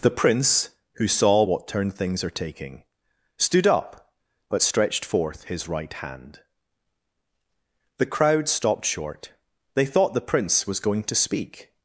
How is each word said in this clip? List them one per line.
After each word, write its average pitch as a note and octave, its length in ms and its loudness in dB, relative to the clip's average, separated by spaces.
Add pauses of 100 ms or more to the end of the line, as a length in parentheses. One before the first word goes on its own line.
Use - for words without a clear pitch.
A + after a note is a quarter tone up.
The B2 80 4
prince, - 600 2 (240)
who A2 120 0
saw G#2 360 4
what F#2+ 260 0
turn G2 240 -2
things F#2 320 -4
are - 80 -6
taking, D2 540 -10 (520)
stood F3+ 300 2
up - 460 0 (360)
but G2 140 0
stretched - 460 0
forth E2 380 -2
his E2+ 240 -8
right D#2 240 -6
hand. C2+ 480 -12 (1600)
The C3+ 60 2
crowd D3+ 460 2
stopped - 340 0
short. - 480 -8 (420)
They C3+ 120 2
thought F#3+ 260 2
the A#2+ 80 0
prince - 460 0
was F#2+ 140 -4
going G#2+ 240 0
to - 100 -6
speak. - 580 -4 (120)